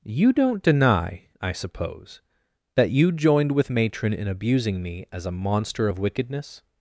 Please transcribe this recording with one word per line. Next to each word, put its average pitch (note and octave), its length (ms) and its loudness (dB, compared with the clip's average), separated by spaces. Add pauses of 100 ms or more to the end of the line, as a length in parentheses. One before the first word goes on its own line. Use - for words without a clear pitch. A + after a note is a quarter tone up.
"You E3 300 2
don't B3+ 300 0
deny, G#2+ 640 2 (120)
I F2+ 120 -4
suppose, - 680 -10 (520)
that A2+ 160 4
you D3+ 220 4
joined D3 400 2
with C#3 180 0
matron A2+ 440 -2
in G2+ 160 -4
abusing G#2 540 -2
me F2 280 -10
as F2 160 -8
a F2+ 60 -4
monster G#2 560 -2
of F#2 120 -2
wickedness?" B2 640 -6 (180)